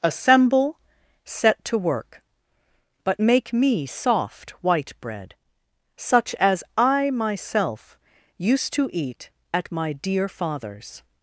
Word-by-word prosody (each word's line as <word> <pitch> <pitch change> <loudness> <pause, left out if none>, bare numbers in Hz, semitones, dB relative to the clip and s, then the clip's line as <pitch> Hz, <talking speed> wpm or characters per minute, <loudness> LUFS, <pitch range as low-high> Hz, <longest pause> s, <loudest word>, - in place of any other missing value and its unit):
assemble, 260 - +4 0.4
set 220 -2 +1
to 230 - 0
work 180 -6 -4 0.8
but 190 +2 -1
make 240 +3 +3
me 235 - +1
soft 230 - -2
white 175 -6 0
bread 110 -5 -11 0.6
such 245 -2 +2
as 195 -2 +2
I 275 +4 +3
myself 210 - -3 0.4
used 245 +9 0
to 280 -2 0
eat 145 -8 -6 0.2
at 175 0 -2
my 160 -2 -3
dear 190 +6 -2
father's!" 115 - -8
195 Hz, 110 wpm, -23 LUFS, 160-245 Hz, 0.8 s, assemble